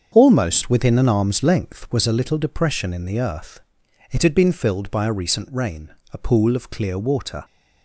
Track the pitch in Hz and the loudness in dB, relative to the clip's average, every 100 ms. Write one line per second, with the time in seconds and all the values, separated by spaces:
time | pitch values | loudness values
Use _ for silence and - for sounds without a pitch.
0 | _ 220 277 165 85 - - 120 123 120 | _ 6 6 6 2 -2 0 2 2 4
1 | 127 101 98 101 139 175 113 - - 120 | 2 2 0 0 0 0 -2 -16 -6 -2
2 | 117 113 123 156 147 - 165 - 95 87 | 0 -2 -2 -4 -4 -2 -2 -2 -6 -6
3 | 90 107 123 78 - - _ _ _ _ | -6 -4 -4 -6 -14 -20 _ _ _ _
4 | _ - 165 170 180 - 110 95 98 110 | _ 0 2 4 2 2 -2 -2 -4 -2
5 | 110 104 87 - 101 127 120 80 78 - | -2 -2 -4 -6 -6 -6 -6 -8 -16 -20
6 | _ - - 120 110 123 - - 101 92 | _ -8 0 2 2 0 -6 -6 -4 -4
7 | 113 139 - 73 - _ _ _ | -2 -4 -6 -14 -16 _ _ _